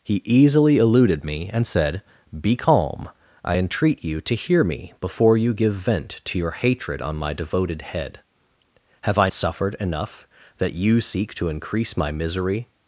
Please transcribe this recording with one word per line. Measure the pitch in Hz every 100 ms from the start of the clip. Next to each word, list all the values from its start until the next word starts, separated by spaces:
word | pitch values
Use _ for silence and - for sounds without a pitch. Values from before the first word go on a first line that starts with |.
He | - 101
easily | - 123 143 151 151 143
eluded | 113 120 117 78
me | 76 76 90
and | 113 113
said, | 90 76 78 _ _ _ 80
"Be | 98
calm! | 120 - 131 76 - - _ _ _
I | - 90
entreat | 92 - 160 -
you | 82 78
to | - 117
hear | - 175
me | 98 65 - _
before | 92 - 113 113
you | 117
give | 107 110
vent | 101 107 95 62 - -
to | 92
your | 82
hatred | - 127 123 - 69
on | 67 78
my | 76
devoted | 71 80 92 90 80
head. | - 87 71 - _ _ _ _ _ _ _ _
Have | - 104
I | 95
suffered | - 85 - 98 -
enough, | 95 78 104 - _ _ - _
that | 92
you | 85 101 117
seek | - 92 107
to | - 85
increase | 78 - 107 117 -
my | 76
misery? | 78 82 92 92 104 117 _